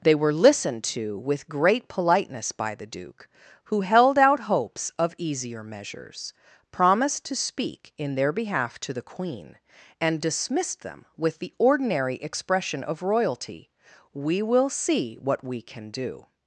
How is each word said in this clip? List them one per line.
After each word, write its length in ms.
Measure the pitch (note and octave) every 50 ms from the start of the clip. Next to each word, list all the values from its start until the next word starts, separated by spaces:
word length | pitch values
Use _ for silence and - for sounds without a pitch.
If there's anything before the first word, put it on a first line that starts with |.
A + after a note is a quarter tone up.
| -
They 120 | D#3+ D#3
were 180 | D3 D3+ D3+ D3+
listened 500 | D#3 G3 C#4 D4 - - D#3+ B2 A2+ - - -
to 240 | B2 A2 G#2+ G#2 G2
with 280 | A#2+ C3+ C#3+ C#3+ -
great 400 | - D3+ C#3+ D3+ F3+ A3 B3 -
politeness 640 | _ - - F3+ E3+ E3+ G3+ - - C3+ A2+ A2+ -
by 220 | - - A2 G#2+ G#2+
the 140 | - G#2+
duke, 420 | A2 - F#2 F2+ C#2 - _ - _ _ _ - - - _ _
who 160 | - G#3+ G#3
held 360 | F#3+ F3+ A3 A#3 B3 C4+ C#4
out 340 | C#4 C4+ C4+ C#4+ C4 G#3+ G3+
hopes 380 | G3+ D3+ A#2 G2 _ - - - _
of 160 | - E3 E3+ - -
easier 440 | E3+ D#3+ C#3+ C3 B2+ A#2+ A#2 A2 G#2+
measures, 720 | A2 A2 G2+ G2+ - - - - - - - - - _ _ _ - - _ _ _
promised 520 | - - F3+ F3+ G3 A3 C4 C#4+ - - _
to 100 | - C#4
speak 580 | - - - _ - - - C#2+ _ - - _ -
in 160 | D3+ C#3+ C3+
their 160 | C3 C3+ D3
behalf 480 | D#3+ G#3+ A#3 G#3 F#3+ C#3 B2 A2+ - -
to 140 | - - C3
the 100 | B2 -
queen, 540 | - - - F#3 F3+ C3+ G2 D#2 B1+ - _ _ _ _ - - - _ _
and 220 | E3 D#3+ E3 D#3
dismissed 600 | D#3 D#3+ D3+ - - - B3 F4+ F4+ - - _ -
them 220 | F2+ D2 C2+ - _ _
with 220 | - D#3 D#3+ D#3 _
the 140 | F#3 - _
ordinary 580 | _ A3+ B3+ C#4+ C#4 C4+ A#3 F3+ C#3 C3 C3 B2+
expression 680 | - - D#3 - - - - F#3 F#3+ F#3 - - C#3
of 220 | - - D#3+ D3+ F#3
royalty, 680 | F#3+ G#3+ A#3 A#3 E3 B2 - - - F#2 D#2+ - _ _ _ _ - - - _ _ _
"We 280 | C#3+ C#3 D3+ E3+ G3
will 280 | G#3+ G#3+ A#3+ B3+ C4 C#4
see 460 | - - - - D#4+ A#3 C#3 A2+ A2
what 280 | - A#2+ C3+ C3+ -
we 200 | - B2+ B2+ A#2
can 280 | - - - A#2+ G#2+ G#2+
do." 380 | G#2 B2+ C3 G#2+ D2+ B1+ - _ _ _ _